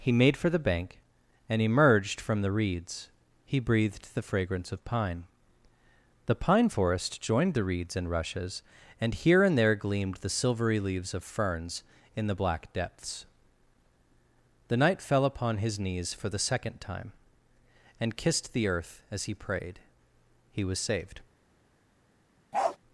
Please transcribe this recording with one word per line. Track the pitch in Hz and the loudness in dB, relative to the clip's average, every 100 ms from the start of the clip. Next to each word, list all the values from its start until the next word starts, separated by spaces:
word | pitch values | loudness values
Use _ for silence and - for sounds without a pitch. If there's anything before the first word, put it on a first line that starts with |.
He | - | 2
made | 120 131 | 6 6
for | 143 175 | 4 0
the | 170 | 2
bank | 131 85 90 - _ _ _ _ - | 2 0 -2 -12 _ _ _ _ -2
and | 113 | 0
emerged | 110 120 151 107 98 - | 4 6 6 6 2 -8
from | - 107 | -2 0
the | 98 | 0
reeds. | 104 107 87 85 - - _ _ _ | 0 0 -2 -6 -14 -16 _ _ _
He | _ 139 | _ -2
breathed | 117 110 110 - - | 2 4 2 -2 -8
the | - | -8
fragrance | - 101 92 92 90 | -2 -2 0 -4 -6
of | 95 | -10
pine. | - 120 101 85 85 _ _ _ _ _ _ _ _ _ | -6 -4 -2 -4 -10 _ _ _ _ _ _ _ _ _
The | - | -4
pine | 117 - 208 240 | -2 4 4 4
forest | - 90 90 - - | 2 2 2 -4 -8
joined | - 113 185 | 0 2 2
the | 139 | 0
reeds | 92 90 87 | 0 -2 -2
and | 92 87 | -4 -2
rushes, | 85 80 92 90 - _ - - - | -2 -4 -6 -8 -10 _ -20 -20 -6
and | 113 | -4
here | 104 160 180 | 0 4 6
and | 196 | 6
there | 139 110 | 4 4
gleamed | 104 101 101 95 92 | 4 0 0 -2 -4
the | 98 | -4
silvery | - 127 113 113 110 | 0 0 2 0 0
leaves | 98 92 90 | 0 -4 -4
of | 92 | -8
ferns | - - 101 82 85 - - - _ | -8 -4 -2 -2 -6 -10 -14 -20 _
in | - | -4
the | 107 | -4
black | 95 92 82 - | 0 0 -2 -6
depths. | 98 87 - - - - _ _ _ _ _ _ _ _ _ _ _ _ _ _ | -6 -6 -8 -14 -14 -16 _ _ _ _ _ _ _ _ _ _ _ _ _ _
The | 120 | 2
knight | 156 190 | 2 2
fell | - 139 139 | 0 2 2
upon | - 120 107 | 0 -4 0
his | 113 104 | -2 -2
knees | 95 90 87 | -4 -2 -6
for | - 104 | -6 -6
the | 104 | -4
second | - 127 113 - | -2 -2 -4 -10
time | - 92 107 - _ _ _ _ _ _ _ _ | -10 -10 -12 -18 _ _ _ _ _ _ _ _
and | 113 - | -4 0
kissed | 165 - - | 0 0 -2
the | 131 104 | 0 2
earth | 87 82 - _ | 0 -4 -18 _
as | 101 | -8
he | - | -8
prayed. | 104 - 92 87 92 _ _ _ _ _ _ _ | -8 -4 -6 -6 -14 _ _ _ _ _ _ _
He | - | -4
was | 95 92 | -2 -2
saved. | - 101 82 - - _ _ _ _ _ _ _ _ _ _ _ _ - - - _ | -2 -4 -4 -16 -20 _ _ _ _ _ _ _ _ _ _ _ _ -2 -2 -4 _